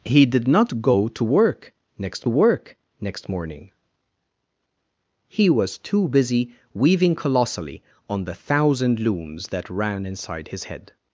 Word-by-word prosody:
He 140 +5 +7
did 125 -1 0
not 160 - +3
go 100 -1 +3
to 120 - -5
work 110 - +2 0.2
next - - -7
work - - +2 0.2
next 100 -2 -8
morning. 80 -6 -8 1.6
He 205 -4 +3
was - - +1
too 200 -3 0
busy 125 -3 +1 0.2
weaving 170 - +4
colossally 125 - -2 0.3
on 100 -2 -3
the 85 -1 -8
thousand 140 -5 +1
looms 85 -8 -4
that 90 -2 -7
ran 100 0 -3
inside 95 0 -9
his - - -8
head. - - -12
120 Hz, 135 wpm, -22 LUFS, 95-140 Hz, 1.6 s, He